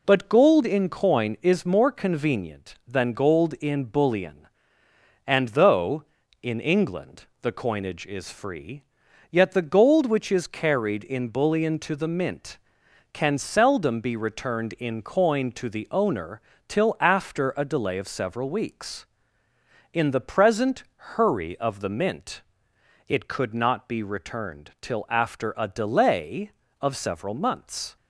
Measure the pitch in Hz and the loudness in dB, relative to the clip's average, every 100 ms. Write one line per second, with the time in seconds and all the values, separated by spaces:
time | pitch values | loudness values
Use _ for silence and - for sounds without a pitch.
0 | - 196 - 220 294 311 226 202 185 - | 6 4 6 6 8 6 4 0 -2 0
1 | 196 135 107 110 180 180 180 190 269 - | 2 2 2 0 2 2 2 4 4 2
2 | 190 160 151 120 85 71 - - - 131 | -2 0 0 -2 -4 -12 -20 -20 -4 -2
3 | 120 110 139 160 165 143 147 143 123 143 | 0 2 4 4 2 -2 -4 -4 -2 0
4 | 143 107 85 71 _ _ _ _ _ _ | 2 0 -6 -14 _ _ _ _ _ _
5 | _ _ - 135 123 117 190 101 87 151 | _ _ 0 2 2 6 6 6 0 -4
6 | _ _ _ _ 123 113 143 196 185 92 | _ _ _ _ -6 -4 0 2 0 -4
7 | - - - _ 123 - 120 104 95 87 | -12 -20 -20 _ -6 -4 -4 -2 -6 -8
8 | 85 98 82 - 101 82 78 143 _ _ | -10 -12 -12 -12 -12 -12 -12 -16 _ _
9 | _ _ _ 170 185 190 156 190 247 320 | _ _ _ 2 4 2 2 6 6 6
10 | 254 220 - 185 - - 160 139 107 104 | 4 -2 0 -2 -2 -4 0 2 0 -4
11 | - 131 120 120 151 160 160 156 - 147 | -6 -6 -4 0 0 0 -2 -4 -6 -6
12 | 160 170 165 85 - - _ _ _ _ | -4 -4 -4 -6 -14 -20 _ _ _ _
13 | _ - 151 139 - 208 247 277 147 117 | _ -2 0 0 0 4 4 4 0 -2
14 | 120 117 110 - 131 113 113 - 120 113 | -4 -4 -4 -4 -6 -4 -6 -6 -8 -8
15 | 104 - 175 143 127 - 120 107 104 185 | -4 0 2 2 -2 -6 -8 -6 -4 -2
16 | 208 113 80 110 _ _ _ 208 220 - | -2 -2 -8 -16 _ _ _ 0 0 2
17 | 170 190 - - 135 - 143 151 98 92 | 2 2 -2 -4 -4 -2 -4 -2 -2 -4
18 | 95 - 92 117 135 196 175 _ - - | -8 -6 -6 -6 -6 -4 -6 _ -16 -16
19 | - _ _ _ _ _ _ _ _ 170 | -18 _ _ _ _ _ _ _ _ -2
20 | 151 127 - - 214 214 262 254 - _ | 0 0 -2 4 4 4 -2 -4 -12 _
21 | - - 226 117 82 - 117 101 98 107 | -10 0 2 2 -4 -4 -4 -4 -6 -2
22 | 180 82 - - _ _ _ _ _ _ | -4 -4 -14 -18 _ _ _ _ _ _
23 | _ 110 - - 123 113 117 117 - 117 | _ -4 -4 -6 -4 0 -2 -2 -6 -6
24 | 101 101 - 117 101 73 73 _ - 110 | -4 -8 -8 -8 -8 -10 -20 _ -6 -6
25 | - 117 117 - 113 - 107 - 107 147 | -2 -2 -2 -4 -6 -4 -6 -4 -2 2
26 | 254 101 78 143 208 _ _ _ 139 131 | 2 2 -4 -10 -10 _ _ _ -6 -4
27 | - 85 98 117 196 147 _ - - _ | -6 -6 -8 -4 -4 -6 _ -12 -12 _